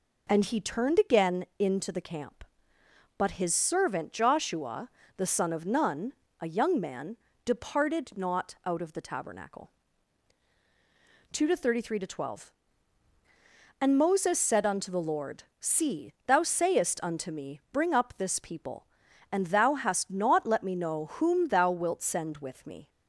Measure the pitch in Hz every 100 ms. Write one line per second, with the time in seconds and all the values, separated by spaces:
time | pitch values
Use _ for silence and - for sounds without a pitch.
0 | _ _ - 208 202 226 - - 254 349
1 | 415 226 185 180 180 _ 196 190 190 175
2 | - 160 135 _ - _ _ _ _ _
3 | _ _ 196 - 175 - - 359 381 185
4 | 160 - 233 302 - 160 131 117 247 _
5 | - - 185 - 170 165 170 269 247 143
6 | 226 - _ _ 165 165 311 311 156 123
7 | 156 233 _ _ - 240 - 294 294 330
8 | 262 196 185 180 - - 185 170 165 160
9 | - 135 147 90 80 - - _ _ _
10 | _ _ _ _ _ _ _ _ _ _
11 | _ _ _ - 302 349 247 233 - 214
12 | 185 - 135 104 - _ _ _ _ _
13 | _ _ _ _ _ _ - _ 269 277
14 | 320 392 359 339 - 220 208 196 190 180
15 | 160 151 135 - _ _ - - 311 160
16 | 127 _ - 277 339 - 349 320 175 -
17 | 175 165 - 156 139 151 _ - 339 285
18 | - - 190 - - 165 135 - _ _
19 | _ _ _ 196 180 208 240 285 233 180
20 | - 190 220 349 226 220 190 185 165 156
21 | 156 - 320 359 330 185 180 180 170 -
22 | - 180 160 147 139 - - - - _